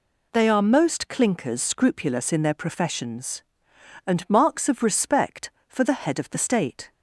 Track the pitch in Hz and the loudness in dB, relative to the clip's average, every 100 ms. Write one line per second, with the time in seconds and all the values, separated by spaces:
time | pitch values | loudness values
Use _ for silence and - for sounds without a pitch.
0 | _ _ _ 226 220 208 202 269 330 - | _ _ _ 2 4 4 4 4 4 0
1 | - - 226 175 127 120 - - 254 - | -8 0 0 0 -4 -4 -4 2 0 2
2 | 151 123 - 160 151 151 165 - 165 - | -4 -2 -2 0 0 -2 -6 -4 -4 -4
3 | 120 117 - - _ _ _ _ - - | -8 -8 -10 -12 _ _ _ _ -20 -12
4 | - 180 - 208 285 - - 254 226 - | -4 -4 2 4 4 0 -2 0 0 0
5 | - 277 - - - _ _ - 254 277 | 0 0 0 -6 -18 _ _ -2 0 0
6 | - 135 - - - 240 139 - - _ | -4 -4 -6 -6 -2 0 -2 -6 -20 _